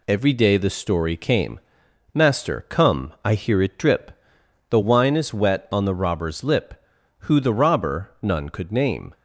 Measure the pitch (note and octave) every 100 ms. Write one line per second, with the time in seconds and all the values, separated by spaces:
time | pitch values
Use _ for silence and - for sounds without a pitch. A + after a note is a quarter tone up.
0 | - G2+ C#3 B2 G#2+ G2+ F#2+ - - F2+
1 | E2 E2 - A#2 B1 A#1 _ _ _ _
2 | _ C#3+ D3+ - - C2 - - D#3 C#2+
3 | C2+ - - G#2+ - G2 G2 - D3+ A#2
4 | - - _ _ _ _ _ A#2 G#2 A#2+
5 | C3 D3+ D3+ G#2+ G2+ F#2+ - G#2 G2 F2+
6 | F#2 E2 E2 D2+ C3 D3+ - - _ _
7 | _ _ - D3 B2+ G#2+ D3+ D3+ D#2+ D2+
8 | G2 _ G#2+ E2 D2 - F2 A2+ C#3 C2+
9 | G1+ -